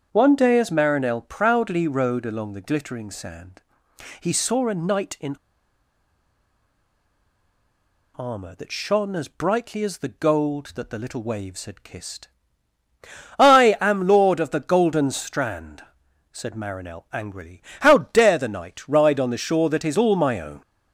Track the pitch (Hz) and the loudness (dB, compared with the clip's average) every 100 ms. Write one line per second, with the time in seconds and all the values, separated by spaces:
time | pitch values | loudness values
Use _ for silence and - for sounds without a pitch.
0 | _ 202 277 277 254 240 226 160 151 147 | _ 4 4 4 4 2 2 0 2 0
1 | 127 117 _ - 214 240 226 170 165 135 | -2 -4 _ -2 0 0 0 -2 -2 0
2 | 127 123 117 110 107 101 95 151 143 120 | -2 -2 -4 -6 -8 -10 -4 -4 -4 -12
3 | 107 - 92 82 90 92 _ _ _ _ | -12 -14 -14 -16 -20 -20 _ _ _ _
4 | - - 175 - - 247 240 185 170 202 | -20 -8 -4 -4 -2 -2 -2 -4 -2 -2
5 | 185 - 143 143 _ _ _ _ _ _ | -4 -10 -10 -10 _ _ _ _ _ _
6 | _ _ _ _ _ _ _ _ _ _ | _ _ _ _ _ _ _ _ _ _
7 | _ _ _ _ _ _ _ _ _ _ | _ _ _ _ _ _ _ _ _ _
8 | _ - 123 107 90 - - - - 208 | _ -14 -10 -10 -12 -16 -14 -12 -2 -2
9 | 202 185 139 _ 175 226 233 214 208 - | -2 -6 -8 _ -2 -2 -4 -6 -6 -6
10 | 127 _ 156 151 147 143 143 - 117 110 | -12 _ 2 2 0 -6 -10 -14 -10 -10
11 | 123 127 110 107 95 90 - 95 - 90 | -10 -8 -8 -8 -10 -14 -16 -18 -18 -18
12 | - - - _ _ _ _ _ _ _ | -16 -18 -20 _ _ _ _ _ _ _
13 | - - - - 277 262 240 196 196 202 | -20 -20 -16 4 8 8 6 2 0 0
14 | 185 202 196 175 151 156 - 180 175 151 | 4 4 4 2 -2 -4 0 2 2 2
15 | 139 127 - 151 123 85 80 73 - _ | 0 -2 -8 -6 -6 -8 -14 -20 -20 _
16 | _ _ _ - 123 104 104 95 90 85 | _ _ _ -12 -10 -8 -8 -10 -12 -16
17 | _ 127 107 95 82 92 - - 285 269 | _ -10 -10 -14 -18 -20 -20 2 6 6
18 | 139 220 226 165 120 98 87 - - 147 | 4 4 6 4 -2 -8 -12 -18 0 4
19 | 151 139 127 120 - 160 160 151 156 151 | 4 4 -2 -4 -2 0 2 0 -2 0
20 | 233 190 143 107 76 73 _ _ _ | 2 2 0 -2 -8 -16 _ _ _